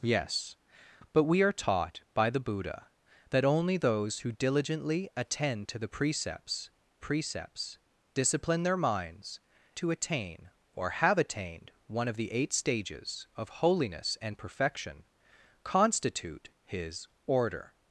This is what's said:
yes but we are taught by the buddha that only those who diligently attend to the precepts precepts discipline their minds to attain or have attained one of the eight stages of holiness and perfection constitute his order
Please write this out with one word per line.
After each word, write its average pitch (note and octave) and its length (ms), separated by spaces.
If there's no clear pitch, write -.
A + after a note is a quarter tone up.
yes - 540
but D#3 100
we E3 180
are G3 100
taught F2 500
by A2 160
the B2+ 100
buddha G2 480
that C3 160
only E3+ 320
those G#2+ 420
who B2 120
diligently D3 840
attend B2 540
to A2 100
the A2 80
precepts - 840
precepts - 800
discipline D#3+ 480
their F3+ 140
minds G2 640
to E3+ 140
attain A2 600
or F2+ 160
have F3+ 280
attained F#2 540
one A#2 220
of A2+ 80
the A2 160
eight C3 200
stages - 760
of A2+ 120
holiness D3 760
and G#2+ 160
perfection - 680
constitute D#3 840
his E2+ 440
order B2 480